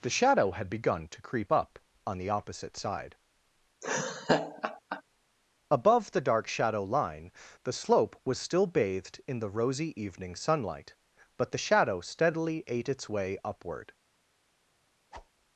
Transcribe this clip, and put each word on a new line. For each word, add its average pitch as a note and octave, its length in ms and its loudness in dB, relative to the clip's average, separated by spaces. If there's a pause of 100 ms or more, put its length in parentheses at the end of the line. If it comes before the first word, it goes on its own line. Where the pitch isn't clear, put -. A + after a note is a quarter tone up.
The A#2+ 80 -4
shadow A#3 400 6
had F#2 180 -4
begun F#2+ 420 0
to - 120 -16
creep A2+ 320 -2
up - 300 2 (260)
on F#2+ 120 -4
the F#2 100 -4
opposite - 480 -6
side. F#2 400 -6 (2500)
Above G3+ 440 4
the D#3+ 120 0
dark A2+ 220 2
shadow G#2+ 360 0
line F#2+ 480 -2 (340)
the B2 80 -2
slope F3 520 2
was B2+ 160 -2
still F#3 240 2
bathed G2+ 600 -2
in B2 120 -4
the G#2+ 120 -4
rosy C3 420 -2
evening F#2 420 -8
sunlight, G2+ 600 -2 (420)
but - 140 -2
the - 100 -4
shadow B2+ 400 4
steadily D#3+ 640 0
ate A#2+ 220 -2
its - 220 -4
way G2 340 -2
upward. E2 480 -8 (1600)